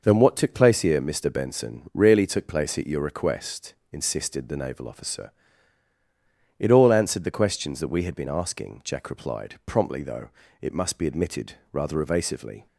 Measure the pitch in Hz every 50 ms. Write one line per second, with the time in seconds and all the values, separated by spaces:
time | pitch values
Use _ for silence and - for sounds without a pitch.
0 | _ 107 104 110 123 139 - - - - - - 127 120 110 - - 87 78 71
1 | 65 76 76 - - 67 62 69 67 64 - - - 57 57 58 69 - _ -
2 | 101 107 110 104 98 90 - 98 - - - 76 73 71 - - - 73 76 73
3 | 73 73 _ - - 82 67 - - - - - - - _ _ _ _ - 76
4 | - - - 76 - - - 69 64 58 71 71 67 65 64 - 64 58 - -
5 | - - - - 50 52 _ _ _ _ _ _ _ _ _ _ _ _ _ _
6 | _ _ _ _ _ _ _ _ _ _ _ _ - 107 120 131 131 120 113 110
7 | 107 - - 98 82 - - - 107 98 - - - 78 69 65 78 69 82 90
8 | 87 87 82 - 71 65 73 85 87 - - - 50 50 52 53 _ - 69 65
9 | - - - - - 67 58 53 52 50 - - _ - - 117 98 - 65 69
10 | 73 65 57 62 - - _ _ _ _ _ _ - - - 82 90 - - -
11 | 85 76 65 80 90 - - - 53 - - _ _ _ - 71 73 76 76 78
12 | 76 76 85 90 87 - 76 - - 55 52 52 _ _ _